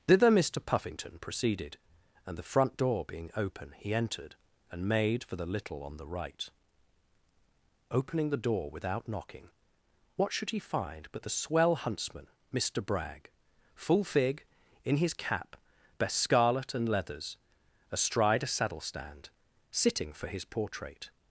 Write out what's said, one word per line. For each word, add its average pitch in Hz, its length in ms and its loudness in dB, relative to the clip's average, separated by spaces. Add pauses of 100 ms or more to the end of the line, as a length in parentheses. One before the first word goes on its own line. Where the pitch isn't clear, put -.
Thither 208 240 10
Mister 185 280 4
Puffington - 600 -4
proceeded; 90 580 -2 (480)
and 87 120 -6
the - 120 -10
front 135 260 4
door 120 320 0
being 82 300 -10
open 87 400 -6
he 104 160 -4
entered, 110 420 -2 (360)
and 90 180 -4
made 110 340 2
for - 120 -8
the 85 100 -6
little 85 380 -6
on 73 140 -10
the 76 100 -12
right. 82 420 -8 (1400)
Opening 151 380 0
the 143 80 0
door 107 340 -2
without 92 360 -4
knocking, 82 420 -10 (680)
what 196 180 0
should - 160 -4
he 220 100 -4
find 78 520 -4
but - 120 -8
the - 60 -6
swell 165 460 2
huntsman, - 520 -6 (240)
Mister - 300 -2
Bragg, 78 480 -4 (460)
full 190 280 2
fig, 139 400 2 (400)
in 139 140 2
his 160 160 0
cap, - 420 -4 (440)
best - 180 0
scarlet 123 560 4
and 117 160 0
leathers, 87 480 -2 (540)
astride 113 520 2
a 135 40 -4
saddle 90 340 -4
stand, 71 480 -10 (400)
sitting - 440 0
for - 140 -10
his 92 180 -8
portrait! - 680 -8 (200)